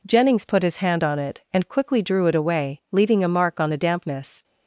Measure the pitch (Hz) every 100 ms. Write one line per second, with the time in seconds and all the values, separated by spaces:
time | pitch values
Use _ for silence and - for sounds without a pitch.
0 | - 226 269 226 - 196 175 - 190 170
1 | 156 147 139 - _ 185 - - 269 254
2 | 180 190 170 160 151 165 139 143 _ 190
3 | 208 214 175 175 175 - 156 147 170 175
4 | - 135 139 - _ _